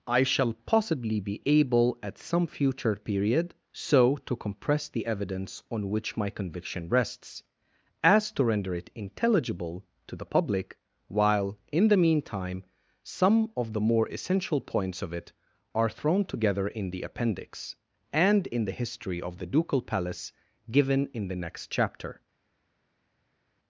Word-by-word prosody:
I 125 +2 +4
shall 130 -2 +2
possibly 145 - +1
be 100 +1 -6
able 125 -5 +4
at 100 -2 -8
some 170 0 0
future 135 -7 0
period 110 - 0 0.2
so 135 0 +4
to 125 - -4
compress 135 +8 -2
the 115 - -4
evidence 100 -4 -4
on 105 -4 -3
which 110 +3 -3
my 105 -2 0
conviction 90 -3 -7
rests, 125 -2 -1 0.6
as 210 +5 +6
to 140 - +1
render 100 -6 0
it 85 - -8
intelligible 100 - -1 0.2
to - - -9
the - - -9
public, 95 -1 0 0.3
while, 105 -1 +2
in 175 +9 +5
the 210 -2 +6
meantime, 105 - +1 0.4
some 220 +4 +3
of 115 -2 -2
the 105 -1 -2
more 110 +1 +3
essential 180 -5 -1
points 95 -7 -3
of 90 -5 -6
it 85 - -8 0.4
are 115 0 +2
thrown 175 - +1
together 100 - 0
in 105 -3 -5
the 90 0 -6
Appendix, 115 -6 -5 0.3
and 190 +5 +4
in 120 -2 -1
the 95 - -2
history 115 -7 -5
of 90 0 -7
the 90 - -7
Ducal 140 - +1
Palace 90 -4 -4 0.4
given 140 0 +3
in 105 -5 -4
the 95 - -5
next 85 -2 -8
chapter. - - -2
115 Hz, 145 wpm, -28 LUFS, 100-145 Hz, 0.6 s, as